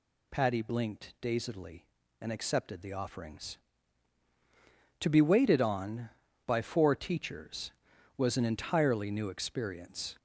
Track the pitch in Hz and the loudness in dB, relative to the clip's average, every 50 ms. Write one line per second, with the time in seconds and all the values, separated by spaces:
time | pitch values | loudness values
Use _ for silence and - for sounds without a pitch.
0 | _ _ _ _ _ _ - - 135 127 120 117 110 - 117 120 120 107 101 - | _ _ _ _ _ _ -2 0 2 2 2 0 -2 0 -2 -2 0 -2 -4 -8
1 | - - _ _ - 120 117 117 - - 107 95 90 85 85 87 _ _ _ _ | -14 -20 _ _ -4 -2 0 0 -2 -4 -8 -10 -12 -12 -14 -16 _ _ _ _
2 | _ _ _ _ 113 113 113 107 - - - 135 - - 104 85 92 98 95 95 | _ _ _ _ -8 -8 -6 -6 -4 0 0 0 0 -2 -12 -10 -10 -8 -6 -6
3 | 98 92 - 95 85 78 76 78 - - - _ _ _ _ _ _ _ _ _ | -8 -8 -10 -12 -12 -12 -14 -14 -14 -14 -14 _ _ _ _ _ _ _ _ _
4 | _ _ _ _ _ _ _ _ _ _ _ _ _ - _ _ _ _ _ _ | _ _ _ _ _ _ _ _ _ _ _ _ _ -20 _ _ _ _ _ _
5 | - 160 147 151 151 151 185 240 277 233 170 127 123 110 101 95 95 104 110 120 | 0 4 6 6 6 8 6 6 6 6 6 4 4 2 0 -2 -4 -6 -6 -8
6 | 120 110 _ _ _ _ _ _ _ - 117 117 110 - - 170 156 147 135 - | -10 -12 _ _ _ _ _ _ _ 0 0 0 0 0 2 4 4 4 4 2
7 | - - 180 156 - - - 78 78 - - - - - _ _ _ _ _ _ | -2 -4 -4 -4 -4 -8 -12 -12 -14 -14 -14 -12 -14 -14 _ _ _ _ _ _
8 | _ _ _ - 131 123 - 135 120 113 113 - - - - 165 151 139 120 107 | _ _ _ 0 2 2 4 2 2 2 0 -2 -2 0 2 4 4 4 2 2
9 | 101 104 104 107 107 98 92 - - - _ 135 117 101 90 85 87 92 - - | 0 -2 -2 -2 -2 -4 -4 -6 -10 -6 _ -4 -4 -4 -6 -10 -14 -14 -12 -10
10 | - - - _ | -10 -10 -10 _